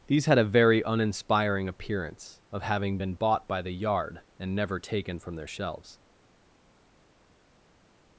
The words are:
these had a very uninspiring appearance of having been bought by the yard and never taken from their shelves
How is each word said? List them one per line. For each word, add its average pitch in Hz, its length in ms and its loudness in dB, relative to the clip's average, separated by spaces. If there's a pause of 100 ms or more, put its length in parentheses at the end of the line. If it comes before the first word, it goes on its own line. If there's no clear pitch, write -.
these 143 180 2
had 151 120 6
a 117 60 6
very 113 420 6
uninspiring 107 800 0
appearance 90 760 -8 (100)
of 101 120 -8
having 98 360 -2
been 92 180 -4
bought 107 360 0
by 92 140 -4
the 90 100 -8
yard 90 480 -4 (180)
and 95 160 -6
never 98 240 -2
taken 90 400 -6
from 87 180 -10
their 78 120 -10
shelves - 520 -10 (2250)